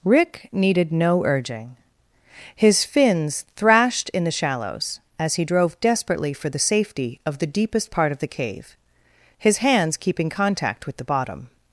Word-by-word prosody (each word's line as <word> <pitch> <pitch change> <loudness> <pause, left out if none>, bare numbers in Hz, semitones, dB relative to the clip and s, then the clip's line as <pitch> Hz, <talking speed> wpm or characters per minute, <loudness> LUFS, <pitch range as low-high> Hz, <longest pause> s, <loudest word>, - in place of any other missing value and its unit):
Rick 265 - +2
needed 190 -5 +1
no 170 +2 +2
urging. 125 -3 -3 0.8
His 210 -3 +6
fins 185 - +1
thrashed 225 +3 +4
in 185 - -2
the 165 - -1
shallows 135 -7 -4 0.2
as 160 -1 0
he 170 -1 -1
drove 175 0 0
desperately 195 -10 0
for 150 +2 -6
the 145 +1 -7
safety 140 - 0
of 150 -3 -4
the 170 - -2
deepest 220 +6 -2
part 160 -4 +1
of 145 - -7
the - - -4
cave, - - -9 0.6
his 210 -2 +3
hands 215 - +2
keeping 175 -4 -3
contact 200 -1 -2
with 140 - -10
the - - -10
bottom. 130 -2 -4
175 Hz, 160 wpm, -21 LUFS, 145-210 Hz, 0.8 s, His